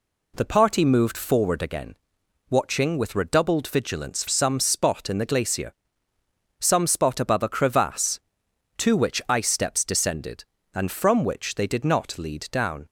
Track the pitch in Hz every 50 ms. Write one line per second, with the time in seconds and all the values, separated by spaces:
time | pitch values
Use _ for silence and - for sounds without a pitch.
0 | _ _ _ _ _ _ _ - 117 - - 208 226 214 - - 165 139 127 120
1 | 117 113 - - - - 135 117 107 90 87 80 87 80 - 73 64 55 53 _
2 | _ _ _ _ _ _ _ _ _ _ 127 127 - - - - 135 156 170 143
3 | 113 - - 101 90 - - 160 160 170 170 156 139 - - 139 117 - - 76
4 | 73 65 - - - - - - 143 131 135 131 - - - _ - - - -
5 | - - 98 98 117 - 143 127 117 - - - 67 - _ _ _ _ _ _
6 | _ _ _ _ _ _ _ _ _ _ _ _ - - 185 175 175 156 - -
7 | 160 131 127 - 127 - 113 107 110 107 - - 143 131 123 135 107 71 - -
8 | - - - - _ _ _ _ _ _ _ _ _ _ _ - - 226 233 170
9 | 117 - - - - - 123 120 110 - - - 101 - _ - - - 95 -
10 | - 95 82 78 65 65 58 - - _ _ _ _ _ _ 95 95 90 - -
11 | - - 247 240 151 95 - - - - - - 101 98 - 117 147 156 165 123
12 | - - - - 82 78 76 78 - - - 131 117 92 78 73 73 _